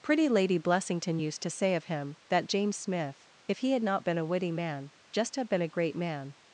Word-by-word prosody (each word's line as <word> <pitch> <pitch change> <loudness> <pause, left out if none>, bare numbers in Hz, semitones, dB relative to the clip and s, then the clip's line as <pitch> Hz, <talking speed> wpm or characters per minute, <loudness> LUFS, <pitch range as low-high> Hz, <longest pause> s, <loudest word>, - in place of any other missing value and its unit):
Pretty 310 +1 +5
Lady 190 -5 +5
Blessington 175 0 +1
used 155 -1 -3
to 175 - -2
say 190 +1 +2
of 160 - -4
him, 145 -3 -5
that 180 -2 +3
"James 205 0 +1
Smith, 165 -8 -4 0.2
if 200 - 0
he 260 +1 +2
had 255 -4 +2
not 195 -2 +1
been 175 -2 +1
a 160 - -1
witty 180 +1 0
man, 155 -4 -4 0.2
just 220 +6 0
have 260 -4 -2
been 195 -4 +2
a 170 - 0
great 160 -2 -1
man." 150 -5 -4
175 Hz, 230 wpm, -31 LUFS, 160-195 Hz, 0.2 s, Pretty